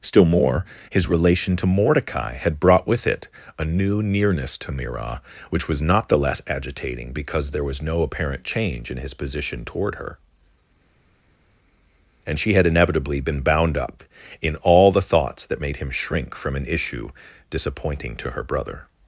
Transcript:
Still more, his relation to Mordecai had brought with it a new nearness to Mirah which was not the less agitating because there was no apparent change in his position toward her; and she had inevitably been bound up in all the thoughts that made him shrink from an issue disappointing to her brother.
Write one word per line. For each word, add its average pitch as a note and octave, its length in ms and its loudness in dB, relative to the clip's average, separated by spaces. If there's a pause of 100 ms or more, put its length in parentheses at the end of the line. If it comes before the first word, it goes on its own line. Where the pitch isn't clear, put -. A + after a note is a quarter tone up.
Still - 240 6
more, D2 400 2 (240)
his F2+ 200 0
relation F2 480 4
to F#2+ 100 0
Mordecai F#2+ 680 0
had D2+ 240 -2
brought F2+ 280 6
with - 180 -2
it - 220 -2 (300)
a D#2 80 -6
new G2 360 0
nearness G2 580 0
to - 120 -8
Mirah A#1+ 500 -6 (280)
which - 180 -2
was D2+ 140 0
not F2+ 260 2
the - 120 4
less C2+ 280 0
agitating C2 640 -8
because D2 400 -4
there C#2+ 140 -4
was C#2 160 -4
no D#2+ 220 -2
apparent C#2+ 420 -4
change C2+ 460 -4
in B1+ 60 -6
his C2 160 -8
position C#2 520 -6
toward - 300 -6
her; - 220 -12 (2000)
and D#2 140 -4
she A2 140 0
had F#2 120 6
inevitably D#2 560 2
been C#2+ 200 -4
bound D#2 360 2
up - 280 -6 (360)
in D#2 140 -2
all F#2 380 8
the F#2+ 100 4
thoughts - 440 0
that - 140 -6
made C#2+ 180 -4
him C#2 120 -6
shrink - 460 -4
from C#2+ 180 -4
an C2+ 100 -4
issue B1 440 -4 (420)
disappointing - 640 -4
to A#1+ 160 -8
her A1+ 140 -8
brother. - 420 -6 (220)